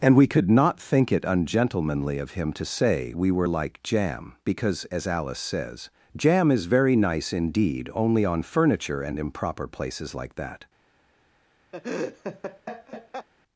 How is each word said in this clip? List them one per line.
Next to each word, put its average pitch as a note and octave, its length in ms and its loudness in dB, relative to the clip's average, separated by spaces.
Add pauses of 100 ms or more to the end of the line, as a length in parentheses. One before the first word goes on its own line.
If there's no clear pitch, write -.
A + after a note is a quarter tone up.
And C3+ 120 8
we C3+ 100 10
could G2+ 240 2
not C3+ 300 4
think C3+ 320 2
it F#2+ 140 0
ungentlemanly D#2 920 0
of C#2 140 -8
him D#2 220 -4
to - 120 -6
say C#2 480 0
we F#2 200 -2
were F2+ 180 2
like D#2+ 360 -4
jam, F#2 600 -4
because, G2 440 -2
as F2 200 -6
Alice D#2+ 320 -4
says, A#1+ 500 -8 (280)
jam E3 340 4
is G#2+ 140 2
very B2+ 320 4
nice E2+ 360 2
indeed E2 600 0
only A2 320 2
on E2+ 180 0
furniture G2+ 600 0
and C#2+ 180 -6
improper D2+ 480 -6
places D2 440 -8
like B1+ 220 -10
that. C2+ 300 -10 (3000)